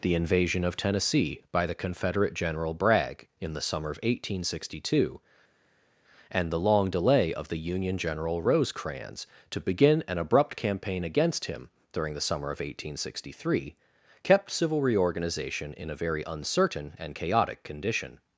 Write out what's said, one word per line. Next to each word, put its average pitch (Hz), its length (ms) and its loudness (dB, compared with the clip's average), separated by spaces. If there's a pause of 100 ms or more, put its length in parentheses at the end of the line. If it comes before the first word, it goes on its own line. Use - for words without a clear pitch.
The 87 140 2
invasion 87 480 2
of 90 120 0
Tennessee 101 640 0 (100)
by 87 160 0
the 82 80 -4
Confederate 92 580 -2
General 80 400 -2
Bragg 85 540 2 (120)
in 80 140 -6
the 78 80 -6
summer 78 300 -4
of 73 100 -8
eighteen 107 420 -2
sixty - 440 -8
two, 85 340 2 (1080)
and 87 200 0
the 82 100 2
long 101 300 6
delay 92 420 4
of - 160 -6
the 85 80 -4
Union 92 400 -2
General 82 460 -2
Rosecrans 107 840 -2 (260)
to 95 80 -6
begin 143 460 6
an 90 120 -2
abrupt 120 380 4
campaign 98 460 -2
against 143 440 0
him 64 240 -10 (240)
during 78 180 -2
the 73 140 -4
summer 71 240 -2
of 71 100 -8
eighteen 71 380 -8
sixty - 360 -10
three, - 420 -4 (480)
kept - 260 4
civil 156 300 0
reorganization 85 920 0
in 80 140 -8
a 76 60 -6
very 78 320 -2
uncertain 78 720 -2
and 78 160 -10
chaotic 92 480 0
condition. 73 560 -6 (180)